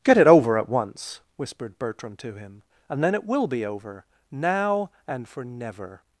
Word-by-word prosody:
"Get 260 -1 +7
it - - +8
over 150 -9 +8
at 110 - -2
once," 115 -4 -5
whispered 110 -6 -11
Bertram 115 -2 -9
to 115 +2 -13
him, 100 0 -19 0.3
"and 145 +1 -5
then 175 +4 +2
it 210 0 -4
will 260 +2 0
be 125 - -5
over, 100 -2 -11 0.3
now 195 +6 -1 0.2
and 120 -3 -8
for 135 - -12
never." 110 -6 -13
120 Hz, 185 wpm, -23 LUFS, 105-170 Hz, 0.3 s, it